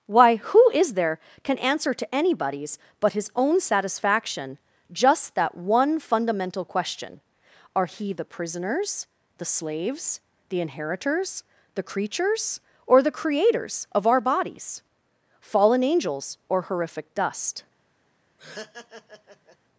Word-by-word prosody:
Why, 230 +2 +8
who 450 - +7
is 365 - +3
there 165 -4 0 0.2
can 270 -2 -1
answer 275 +2 +1
to 250 - -7
anybody's 150 - -1 0.2
but 210 -2 +2
his 210 0 -4
own 280 +9 +3
satisfaction 200 - -1 0.3
just 260 - +3
that - - 0
one 240 - +2
fundamental 215 - -2
question, 180 +1 -5 0.6
Are 190 -1 +2
he 200 +2 -7
the 170 -3 -7
prisoners, 180 - -5 0.3
the 175 - -9
slaves, 165 - -4 0.3
the 180 -2 -2
inheritors, 180 - -4 0.3
the 195 - -4
creatures, 355 - -2 0.3
or 260 +1 +9
the 305 +1 0
creators 375 +11 0
of 205 +1 0
our 250 +3 +6
bodies? 270 +9 -3 0.6
Fallen 220 +5 +4
angels 265 - -1
or 185 0 +1
horrific 170 -4 -6
dust? - - -3
215 Hz, 115 wpm, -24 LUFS, 180-285 Hz, 0.6 s, or